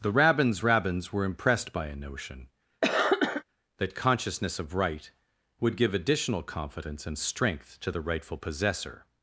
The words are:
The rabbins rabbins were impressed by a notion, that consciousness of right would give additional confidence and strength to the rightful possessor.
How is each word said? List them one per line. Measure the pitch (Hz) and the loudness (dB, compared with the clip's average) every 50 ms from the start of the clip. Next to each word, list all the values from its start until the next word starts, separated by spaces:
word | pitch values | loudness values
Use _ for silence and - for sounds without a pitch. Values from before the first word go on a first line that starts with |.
The | 107 104 | 0 2
rabbins | 101 135 151 160 156 147 139 120 104 87 107 | 4 6 6 6 6 6 4 2 2 2 4
rabbins | 117 117 110 92 95 90 90 87 - - | 4 4 4 4 2 0 0 -2 -2 -2
were | 101 98 | 0 0
impressed | 95 87 - - 127 120 107 - - | 0 -2 0 2 2 2 2 0 -6
by | - 87 78 | -6 -6 -6
a | 76 73 | -6 -8
notion, | 71 71 69 69 69 - - 67 65 64 - _ _ _ _ _ _ - - - - - - 392 - - - - 294 - _ _ _ _ _ _ _ | -8 -8 -8 -8 -10 -10 -10 -12 -14 -16 -18 _ _ _ _ _ _ -2 0 2 2 2 2 2 2 2 -2 -2 -6 -8 _ _ _ _ _ _ _
that | 98 90 | -4 -4
consciousness | - - - 127 127 113 - 101 87 - 104 90 - | -4 0 2 2 2 2 0 -6 -4 -4 -4 -4 -4
of | - 87 73 | -6 -8 -4
right | 87 95 95 85 78 78 - - _ _ _ _ _ _ _ _ _ _ | 0 0 0 0 -2 -6 -12 -18 _ _ _ _ _ _ _ _ _ _
would | 117 117 - | 0 0 4
give | - 120 110 | 4 2 4
additional | 95 98 80 - 151 147 - - 110 85 | 4 0 2 2 0 0 0 -2 -2 -4
confidence | 78 - - 87 76 76 - 82 76 78 76 76 - | -4 -6 -6 -6 -6 -6 -8 -8 -8 -8 -8 -8 -6
and | 85 78 - | -8 -6 -4
strength | - - - - 127 110 80 73 - - - _ | -6 -6 -2 0 0 0 0 -2 -10 -20 -20 _
to | - 95 | -6 -4
the | 90 85 | -4 -4
rightful | 76 82 82 82 - - 82 | -2 -2 -2 -4 -4 -8 -10
possessor. | 76 - 85 78 73 98 104 90 - - 65 60 - - _ _ _ | -8 -6 -8 -4 0 0 0 0 -2 -8 -10 -12 -16 -20 _ _ _